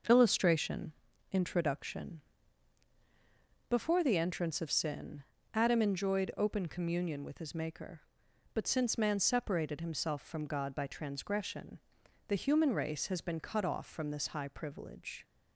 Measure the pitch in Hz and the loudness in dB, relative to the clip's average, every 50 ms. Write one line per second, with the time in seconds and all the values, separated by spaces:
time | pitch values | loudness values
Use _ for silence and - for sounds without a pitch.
0 | - - 240 254 247 208 - - - 175 165 156 - - 147 - - 160 - - | 8 8 8 8 8 6 6 4 4 4 4 4 0 -4 -4 -6 -6 -8 -12 -16
1 | _ _ _ _ _ _ - 190 180 - - 180 160 151 139 - - - - 156 | _ _ _ _ _ _ 0 0 0 2 0 2 2 2 -2 -2 -8 -10 -8 -8
2 | 147 139 165 156 _ _ _ _ _ _ _ _ _ _ _ _ _ _ _ _ | -8 -8 -12 -14 _ _ _ _ _ _ _ _ _ _ _ _ _ _ _ _
3 | _ _ _ _ _ _ _ _ _ _ _ _ _ _ 233 233 - - 339 359 | _ _ _ _ _ _ _ _ _ _ _ _ _ _ 0 0 4 4 4 4
4 | 330 285 202 165 165 180 175 - 175 165 156 - 170 - - - - 156 143 139 | 4 4 4 4 2 2 0 0 -2 -2 0 -2 -2 0 0 0 0 -2 -4 -6
5 | 143 143 147 147 - _ _ _ _ _ - 220 226 240 240 233 220 208 196 180 | -8 -10 -10 -12 -14 _ _ _ _ _ 0 2 2 4 4 4 4 2 2 2
6 | 196 196 190 190 190 185 - - 202 208 - 208 185 160 - 175 175 170 170 175 | 0 0 2 2 0 -2 0 0 0 0 0 -2 -4 -4 -4 -2 -2 0 0 0
7 | 180 175 151 143 143 143 143 - 165 151 - 160 160 160 - - - - - 151 | 0 -2 -4 -4 -6 -8 -8 -8 -10 -6 -4 -4 -4 -4 -6 -8 -12 -12 -12 -16
8 | _ _ _ _ _ _ _ _ _ _ _ 220 - - - 254 247 220 - - | _ _ _ _ _ _ _ _ _ _ _ -4 -2 0 0 2 2 2 2 2
9 | 214 208 208 202 - - - - - - 196 170 160 - 151 147 165 170 156 - | 2 2 2 2 2 2 2 2 0 0 0 0 0 -2 -4 -4 -4 -4 -4 -2
10 | - 165 151 143 - - - 156 151 143 151 143 139 139 131 - 143 139 - - | -2 -2 -2 -4 -6 -8 -6 -6 -4 -2 -2 -2 -2 -2 -2 -4 -6 -6 -6 -6
11 | 160 139 139 - - - 202 208 - - - 147 - - - - _ _ _ _ | -6 -4 -4 -6 -4 -2 -2 -2 -2 -4 -8 -8 -10 -12 -16 -16 _ _ _ _
12 | _ - _ _ _ - 202 190 - 269 294 311 320 285 214 156 131 - 151 - | _ -20 _ _ _ -2 -2 0 2 2 4 4 4 4 2 0 -2 -2 -4 -4
13 | - - 190 170 - - 165 160 - - - 214 - 160 127 - - - - - | -2 -2 -4 -4 -2 -4 -4 -4 -6 -4 -2 -2 0 0 -2 -4 -6 -8 -6 -6
14 | 151 147 147 147 - - - 151 139 143 _ - - 147 147 - - - - - | -4 -4 -2 -4 -6 -6 -4 -6 -6 -6 _ -8 -8 -8 -8 -8 -12 -12 -12 -12
15 | - - - - - _ _ _ _ _ _ | -10 -10 -12 -12 -16 _ _ _ _ _ _